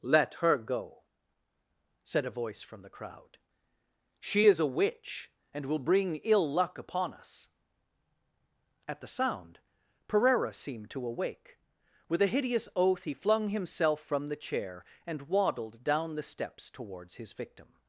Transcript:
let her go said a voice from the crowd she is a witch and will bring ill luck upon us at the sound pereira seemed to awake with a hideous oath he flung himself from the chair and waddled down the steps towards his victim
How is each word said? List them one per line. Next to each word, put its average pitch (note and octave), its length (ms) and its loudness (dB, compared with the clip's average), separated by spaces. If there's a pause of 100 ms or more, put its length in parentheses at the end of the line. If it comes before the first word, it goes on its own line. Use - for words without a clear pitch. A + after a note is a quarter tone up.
let C3+ 320 4
her E3 220 4
go A2+ 460 -6 (1000)
said D3 220 -2
a A#2+ 140 -8
voice A2+ 240 -6
from G2+ 180 -14
the F#2+ 80 -18
crowd - 480 -14 (840)
she G#3 280 4
is F#3+ 120 10
a D#3+ 80 4
witch - 640 -2 (220)
and C#3+ 140 -6
will D3+ 140 -2
bring F3+ 440 2
ill G3+ 260 4
luck E3 280 0
upon E3+ 360 -4
us - 340 -8 (1400)
at D3+ 140 -8
the - 60 -6
sound G#2 520 -4 (480)
pereira G#3 460 4
seemed A2 380 -4
to B2+ 140 -4
awake B2 540 -6 (480)
with E3+ 140 2
a G3+ 60 6
hideous A#3+ 500 0
oath F#3 260 4
he D3 100 -4
flung G#3+ 360 0
himself E3+ 500 2
from D3 280 -4
the D3 100 -4
chair F#2+ 480 -6 (200)
and C#3+ 220 -8
waddled B2+ 560 0
down D#3 320 0
the D3 80 -4
steps - 460 -4
towards F#2 460 -10
his A2+ 180 -8
victim - 420 -12 (120)